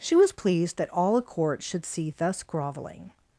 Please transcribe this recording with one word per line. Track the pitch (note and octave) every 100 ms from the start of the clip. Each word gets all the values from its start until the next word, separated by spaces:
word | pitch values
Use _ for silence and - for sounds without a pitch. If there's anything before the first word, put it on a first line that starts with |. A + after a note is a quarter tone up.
She | -
was | E4 G4
pleased | - G3+ E3+ E3+ -
that | E3
all | F3 F#3 A#3
a |
Court | A#3+ - D#3 C#3
should | - F3
see | - - D#3
thus | - E3+ F#3
grovelling. | - D#3+ C#3+ C#3+ - - F#3 _ _